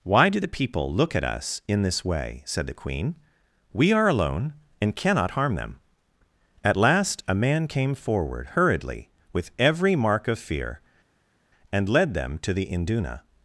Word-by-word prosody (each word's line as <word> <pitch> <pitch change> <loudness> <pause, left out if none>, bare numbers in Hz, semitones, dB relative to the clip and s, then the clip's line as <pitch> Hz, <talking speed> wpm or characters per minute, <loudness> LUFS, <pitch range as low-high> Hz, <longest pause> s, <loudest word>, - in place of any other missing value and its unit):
"Why 190 - +7
do 205 +1 0
the 200 -2 -1
people 125 - -3
look - - +2
at - - 0
us - - -4
in 105 0 +1
this 95 -2 0
way?" 70 -6 -5
said - - -3
the - - -10
Queen." 85 - -5 0.6
We 165 - +5
are 220 -1 +5
alone 155 -6 +1 0.3
and 105 0 0
cannot 195 0 +2
harm 135 -5 0
them." 70 -7 -8 0.8
At 100 -1 +3
last 190 - +4
a 95 - +1
man 145 +10 +2
came 140 -2 -1
forward 95 - -3
hurriedly, - - 0 0.2
with 90 +1 -4
every 160 +9 +4
mark 110 -6 +1
of 115 -2 0
fear, 75 - -7 0.9
and 100 0 0
led - - +4
them 70 +3 -5
to 100 - -2
the 95 +1 -3
Induna. 90 - -3
105 Hz, 170 wpm, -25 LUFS, -, 0.9 s, Why